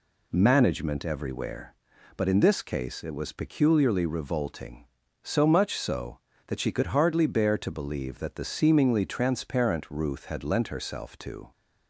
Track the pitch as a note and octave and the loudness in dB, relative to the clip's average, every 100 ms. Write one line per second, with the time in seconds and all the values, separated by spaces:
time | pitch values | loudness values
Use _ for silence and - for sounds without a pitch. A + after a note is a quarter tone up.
0 | _ _ _ F2 A2 C#3 G#2+ D#2+ D#2+ D2 | _ _ _ 4 6 6 6 4 -2 -2
1 | E2+ D2 C#2+ B1+ A#1 A1 - _ _ _ | -4 -4 -4 -4 -6 -8 -14 _ _ _
2 | - - F#2 F#2+ E3+ G3+ - D2 B1 - | -20 -4 2 6 4 2 -4 -4 -4 -8
3 | D#2+ D2 D2+ - D2+ - D3+ D#3+ C3+ F#2+ | -8 -6 -8 -8 -10 0 2 4 4 2
4 | E2+ D#2+ D2 D#2+ C#2+ - A#1 A#1 - _ | 0 -2 -2 -4 -4 -8 -12 -14 -20 _
5 | _ _ - - D3+ E3+ G3+ - - C2+ | _ _ -4 2 4 4 2 -2 -4 -4
6 | A#1+ A#1+ _ _ - - A2 A2+ F#2 C3+ | -6 -14 _ _ -8 -4 -2 -2 -2 2
7 | E3 D#3+ D#3 G#2+ G#2+ G#2+ - D#2 C#2+ D2 | 2 2 0 2 0 0 -4 -6 -6 -4
8 | C2 C2 D#2 - - - D#3 D#3 C3 A2+ | -6 -6 -8 -6 -8 2 4 6 4 2
9 | F#2+ - B2+ B2+ - B2+ A#2+ E2 - D2 | 0 -2 -2 -2 -2 0 0 0 -4 -4
10 | D2+ C#2 - D2+ C#2+ G2+ A#2 C2+ - B1+ | -2 -4 -6 -6 -2 -2 -2 -6 -8 -8
11 | A1 - - G#1 G#1 _ _ _ | -10 -12 -12 -12 -14 _ _ _